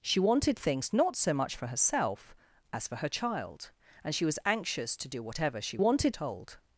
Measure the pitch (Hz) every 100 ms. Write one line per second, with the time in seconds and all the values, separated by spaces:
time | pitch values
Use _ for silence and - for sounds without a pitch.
0 | - 190 196 254 294 254 - 135 - 220
1 | 359 269 185 143 131 - 120 120 - 285
2 | 123 101 - - _ _ _ 110 - 127
3 | 147 - 240 196 92 73 - _ - -
4 | 156 151 160 151 202 220 180 - 113 -
5 | 135 131 113 - 156 113 - - 208 285
6 | 285 - 143 104 - - _